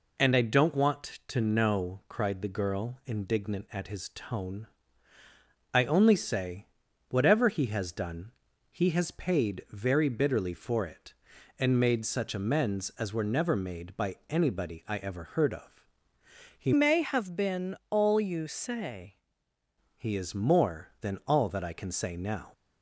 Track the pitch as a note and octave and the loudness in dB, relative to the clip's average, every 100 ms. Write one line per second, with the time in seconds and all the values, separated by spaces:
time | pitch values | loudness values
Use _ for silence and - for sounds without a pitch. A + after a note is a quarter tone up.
0 | _ - C3+ B2+ A#2 C3+ D#3+ C#3 C#3+ C#3+ | _ 0 4 4 4 4 4 4 2 0
1 | - - - B2 A2 A2 A2 G2+ F2+ F#2+ | -12 -18 -4 0 2 4 4 2 -2 -6
2 | _ - G2+ G2 G2+ F#2+ G2+ G2 A#2 B2 | _ -4 -2 -2 -4 -2 0 0 -4 -8
3 | - G#2+ G2 A2 G2+ G2+ - G2+ F#2 G2+ | -6 -6 0 -2 -2 -6 -6 -8 -6 -8
4 | - - - A2+ F#2 G2 A2 _ _ _ | -8 -14 -8 -6 -6 -8 -12 _ _ _
5 | _ - - - _ _ _ B2+ B2 E3 | _ -20 -20 -20 _ _ _ 0 2 4
6 | A3 G3+ - G2+ F2+ F2+ - _ _ _ | 6 4 2 -4 -4 -8 -14 _ _ _
7 | _ B2+ C#3+ A3 A#3+ - A#2+ G#2+ F2 - | _ 2 4 6 4 2 -2 -2 -4 -4
8 | F2 E2 G2+ _ _ _ _ - F3 E3 | -6 -6 -12 _ _ _ _ 0 2 2
9 | E3+ - - F3 A2 F#2+ - G2+ A#2+ C#3+ | -2 -6 0 2 2 -2 -10 -4 0 2
10 | D3 A2+ C3+ B2 F#2 E2+ - A#2 F2 - | 2 0 0 2 -2 -6 -2 -2 -2 -8
11 | - _ _ - - - B2+ B2 A#2+ A#2 | -20 _ _ -20 -20 -2 2 4 4 2
12 | A2 C3 A2 G2+ G2+ D3 A#2 G2 - - | -2 -4 -4 -4 -2 0 0 -2 -6 -6
13 | A2 A2 G#2 B2+ E3+ A2 F#2 F2 F2 - | -4 -2 0 0 0 0 -2 -8 -10 -4
14 | G2+ - - E3 D#3 F#2 E2+ E2 - G#2 | -6 -6 -4 0 0 0 -6 -8 -8 -6
15 | G2 F2 D#2+ - D3 - - _ _ _ | -6 -8 -6 0 0 0 -12 _ _ _
16 | _ _ _ - - _ - C#4+ D4 E4 | _ _ _ -20 -20 _ 2 4 4 4
17 | D4+ C4 F#3+ E3+ G3+ F#3 F#3 F#3+ _ G#3+ | 2 -2 -2 -4 -2 -2 -4 -8 _ 2
18 | G#3 G#3+ G3+ E3 D#3 - - A#3+ E3 G#2 | 4 4 2 -4 -6 -8 -6 -6 -6 -10
19 | F#2+ _ _ _ _ _ _ _ _ _ | -14 _ _ _ _ _ _ _ _ _
20 | A#2 G2 F2+ G2+ A2+ F3 G#2+ D#2+ F2 _ | -4 -2 -4 -2 4 4 4 -2 -16 _
21 | G#2 G2 - D3+ G#2 F#2+ F2 E2 F#2+ - | -6 -6 2 2 2 -2 -6 -6 -6 -4
22 | F#2+ F2 F#2+ G2+ - _ _ _ | -6 -4 -4 -6 -8 _ _ _